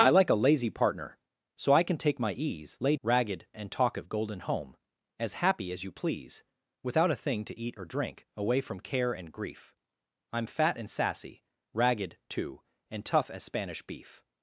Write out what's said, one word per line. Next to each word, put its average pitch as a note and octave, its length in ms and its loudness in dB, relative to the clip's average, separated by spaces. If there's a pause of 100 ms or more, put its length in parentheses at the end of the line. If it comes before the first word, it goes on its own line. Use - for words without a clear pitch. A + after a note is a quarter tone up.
I F3 80 8
like F3 220 8
a A#2+ 40 8
lazy B2 360 4
partner F#2 480 0 (380)
So - 160 4
I C#3 100 6
can E3+ 120 0
take D3 220 0
my G#2+ 160 0
ease, E2 460 -6
Lay C#3 220 2
ragged A2+ 520 0
and G#2 160 -8
talk C#3 260 2
of F2 140 -8
golden G#2+ 300 -2
home, D2+ 360 -6 (420)
As A#2 140 -2
happy A2 400 0
as F2 100 -6
you F#2+ 80 -8
please; E2+ 520 -6 (400)
Without D#3+ 280 2
a C3 60 0
thing G#2+ 280 -4
to - 140 -10
eat A#2 200 -6
or F#2 80 -10
drink, A2+ 400 -6 (100)
Away A2+ 240 0
from G2+ 180 -8
care B2 360 -2
and D#2+ 180 -10
grief, - 420 -10 (560)
I'm A#2 140 -2
fat D#3 320 0
and A2+ 140 -8
sassy, - 540 -4 (280)
ragged, A2 460 0 (100)
too, C#2+ 320 -4 (300)
And G#2+ 160 -8
tough D3+ 240 2
as F#2+ 120 -8
Spanish G2 380 -6
beef. - 420 -14 (200)